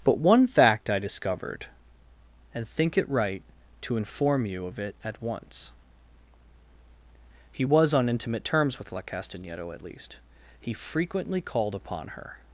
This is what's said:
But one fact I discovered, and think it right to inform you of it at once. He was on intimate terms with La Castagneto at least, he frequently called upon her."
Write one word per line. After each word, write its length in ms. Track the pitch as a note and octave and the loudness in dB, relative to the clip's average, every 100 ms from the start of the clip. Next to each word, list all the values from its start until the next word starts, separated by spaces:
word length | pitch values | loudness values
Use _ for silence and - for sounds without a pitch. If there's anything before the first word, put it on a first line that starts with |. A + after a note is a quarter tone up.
But 140 | - G#2+ | 4 4
one 300 | D#3+ A#3 B3+ | 6 6 6
fact 420 | - A#2+ G#2+ - | 8 6 6 0
I 100 | G2+ | -2
discovered, 680 | G2 - G2 F2+ - - - - - - - - - - - | 0 -2 -2 -4 -6 -10 -14 -18 -20 -20 -20 -20 -20 -20 -12
and 140 | A#2+ A2+ | -10 -6
think 300 | - D#3+ D3+ | 0 2 2
it 120 | C3+ | 0
right 340 | C3+ G2+ F#2+ - - - - | 0 0 -4 -12 -20 -20 -16
to 160 | - A2+ | -2 -2
inform 480 | G#2 - C#3+ C#3 | -2 0 2 2
you 200 | G#2+ F#2 | 0 -4
of 140 | F#2 G#2 | -6 -6
it 160 | G2+ - | -8 -6
at 180 | A2 G#2 | -10 -6
once. 500 | A2+ G#2+ - - - - - - - - - - - - - - - - - - - - - | -6 -8 -10 -12 -12 -18 -20 -20 -20 -20 -20 -20 -20 -20 -20 -20 -20 -20 -20 -20 -20 -20 -18
He 140 | - | -4
was 300 | C3+ D#3 D#3+ | 4 6 6
on 160 | C#3+ A#2+ | 4 2
intimate 340 | A#2+ - A2+ | 0 -2 -6
terms 340 | - D#3 D3 - | 0 0 0 -2
with 140 | G#2 | -10
La 100 | F#2+ | -10
Castagneto 720 | - F#2 - F#2 F2+ E2+ E2+ | -8 -8 -8 -10 -10 -10 -10
at 100 | E2 | -10
least, 340 | F2+ - - - - - - - | -14 -12 -14 -14 -20 -20 -20 -12
he 140 | - | -8
frequently 680 | A2 - D#3 F3 G3 D3+ G2+ | -8 -4 -4 -2 -4 -4 -6
called 340 | - A#2+ G#2+ | -2 -2 -2
upon 340 | G2+ - E2+ - | -4 -6 -8 -8
her." 300 | - - - - | -12 -14 -18 -20